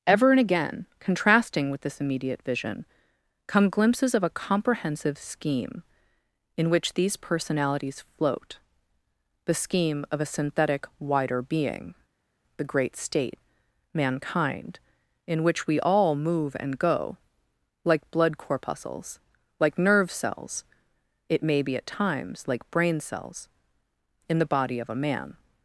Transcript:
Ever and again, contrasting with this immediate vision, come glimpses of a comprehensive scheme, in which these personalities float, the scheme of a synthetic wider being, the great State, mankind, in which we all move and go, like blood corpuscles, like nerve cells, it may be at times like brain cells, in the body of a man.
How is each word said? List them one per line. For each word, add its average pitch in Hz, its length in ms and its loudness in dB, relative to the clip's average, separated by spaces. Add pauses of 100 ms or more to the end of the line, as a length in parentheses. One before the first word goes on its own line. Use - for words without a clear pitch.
Ever 220 240 6
and 262 80 8
again, 180 480 0 (120)
contrasting 190 680 4
with 139 120 -4
this - 200 -6
immediate 131 400 -2
vision, - 440 -4 (640)
come 202 220 4
glimpses 240 460 4
of 202 80 4
a 165 80 0
comprehensive 165 880 0
scheme, - 680 -4 (720)
in 165 140 2
which 170 240 2
these 185 220 0
personalities 143 880 -2
float, - 540 -2 (880)
the 170 80 2
scheme 156 560 0
of 147 100 -2
a 151 60 0
synthetic 147 600 -2 (140)
wider 135 420 0
being, 135 520 -4 (640)
the 147 60 -6
great 139 340 -2
State, - 420 -4 (540)
mankind, 143 840 -2 (460)
in 160 160 -2
which 165 260 2
we 156 120 2
all 180 360 4
move 156 440 -2
and 135 180 -4
go, - 400 -2 (680)
like 160 260 2
blood 165 240 2
corpuscles, - 840 -8 (380)
like 240 200 2
nerve 190 340 4
cells, - 540 -8 (640)
it 160 120 2
may 147 200 2
be 135 160 -2
at - 80 -8
times - 600 -4
like 123 240 -4
brain 170 300 0
cells, - 480 -12 (800)
in 165 100 0
the 165 80 2
body 127 340 -2
of 117 100 -8
a 113 60 -6
man. 135 420 -4 (260)